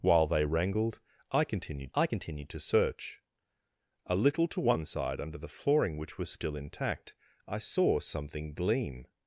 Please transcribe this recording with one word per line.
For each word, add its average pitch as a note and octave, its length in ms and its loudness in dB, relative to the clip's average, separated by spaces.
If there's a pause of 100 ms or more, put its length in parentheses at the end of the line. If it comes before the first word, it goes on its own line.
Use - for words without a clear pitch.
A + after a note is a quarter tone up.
While E2+ 240 6
they D2+ 200 2
wrangled, G2 540 0 (320)
I D3 140 2
continued C#2 480 -6
I D#3 140 2
continued D2+ 440 -6
to D#2 100 -6
search. - 600 0 (880)
A F2+ 80 2
little C#3+ 320 4
to - 120 -4
one A2+ 260 2
side, C2+ 340 -2
under D2+ 180 -6
the D2+ 100 -8
flooring A#2+ 500 0
which D#2 200 -8
was F2+ 140 -4
still D2+ 240 -4
intact, D#2 600 -6 (300)
I G#2 140 -4
saw G2 400 2
something D2+ 540 -4
gleam. F2 540 -2 (200)